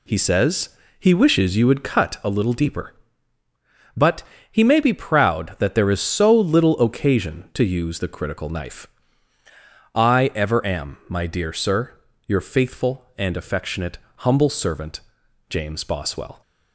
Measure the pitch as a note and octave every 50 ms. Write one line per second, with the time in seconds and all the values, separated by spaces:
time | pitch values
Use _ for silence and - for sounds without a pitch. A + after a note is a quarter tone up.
0 | _ - A2 F#2+ - - F2+ F#2 A2 D3+ F#3 - - - _ _ _ _ _ _
1 | - F#3 F3 F3 B3+ D4 - - G2 F2+ F#2 G#2+ A#2 B2+ C3+ C#3 - - - -
2 | - - - - - G#2+ G2+ G#2 G#2 A#2+ B2 - D3+ C#3 - F2 - - _ _
3 | _ _ _ _ _ _ _ _ _ _ _ _ _ _ _ _ _ _ _ A2
4 | C#3 E3 - - - - - - _ _ _ A3 A3 A#3+ D4 D#4+ D4 C4 F#3+ -
5 | - - D#3+ D3 B2+ G2 D#2+ D#2+ E2+ F2 - _ G#2+ G2 - A#2 G#2 G2 G2+ F#2+
6 | - - - - G#3 G#3+ A3+ A#3 G3+ D#3+ D3+ E3 E3 D#3+ D#3 - A#2+ A2 - -
7 | - C#3+ C3+ A2+ F#2 E2 D2+ D#2+ - _ _ - B2 F#2+ F2+ F2 E2+ E2 D#2+ -
8 | F#2 E2+ - - E2+ D2+ D2 - D#2 D2+ D#2+ D#2 C#2 B1 - - - _ _ _
9 | _ _ _ _ _ _ _ _ _ _ _ - _ _ _ _ _ _ _ A2
10 | A2+ A#2 B2 B2+ C3 - - A2 G2+ G2+ A#2 A#2 - G2+ F#2 E2+ D2 C#2+ C2+ -
11 | _ - F2+ F2 F2 E2+ - F2+ E2+ D#2 - - - G#2 F#2+ G#2+ B2+ - - _
12 | _ _ _ _ _ - G#2 F#2 - - - C3+ C3 B2 - - - B2 C3+ -
13 | _ _ _ - G2 F#2 E2+ F2 - - - F#2 - - - G2+ F2+ F2 - -
14 | _ _ _ _ - B2 C3 C#3 D3 C#3 - - - - - C3+ D#2 D#2 - -
15 | _ _ _ _ _ _ _ _ _ _ - F2+ D2+ D#2 D#2+ D#2 - - E2 C#2+
16 | C#2+ - - - - - - _ _ _ _ _ _ _